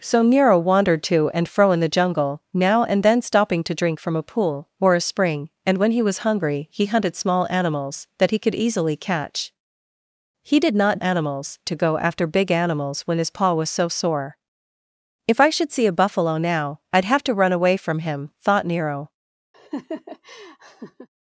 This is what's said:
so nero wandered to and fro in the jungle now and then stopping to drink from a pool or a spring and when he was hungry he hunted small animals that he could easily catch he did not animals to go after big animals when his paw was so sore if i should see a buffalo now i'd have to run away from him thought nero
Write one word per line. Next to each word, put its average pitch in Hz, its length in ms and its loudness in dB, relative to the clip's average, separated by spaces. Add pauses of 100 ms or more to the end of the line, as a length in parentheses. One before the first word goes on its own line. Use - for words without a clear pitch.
so 233 200 2
nero 247 340 6
wandered 180 460 2
to 156 280 2
and 170 160 -2
fro 202 240 2
in 170 80 2
the 165 80 0
jungle 156 540 0 (140)
now 190 280 2
and 202 200 0
then 233 180 4
stopping 202 440 0
to 170 100 -4
drink 165 240 -2
from 165 160 -4
a 160 80 -2
pool 151 440 -4 (120)
or 185 160 4
a 175 60 0
spring 160 480 -2 (140)
and 190 140 0
when 208 140 2
he 233 100 0
was 202 180 -2
hungry 160 520 -2
he 202 160 -2
hunted 202 280 -2
small 180 360 -2
animals 151 560 -4 (100)
that 185 140 2
he 214 80 -2
could 208 160 -2
easily 175 420 -2
catch - 560 -8 (880)
he - 180 0
did 302 140 2
not 202 300 2
animals 151 600 -4
to 160 140 -8
go 160 200 0
after - 300 -2
big 185 240 0
animals 156 520 -2
when 165 160 -2
his 165 120 -2
paw 185 220 0
was 160 160 -2
so 175 180 -2
sore 147 500 -4 (920)
if 226 100 2
i 285 100 6
should 320 220 -2
see 233 160 2
a 190 60 2
buffalo 170 460 0
now 156 420 -2 (120)
i'd 185 120 2
have 269 180 0
to 220 160 -2
run 185 140 4
away 180 240 2
from 160 220 -4
him 147 320 -6 (100)
thought 202 240 2
nero 156 460 -4 (2250)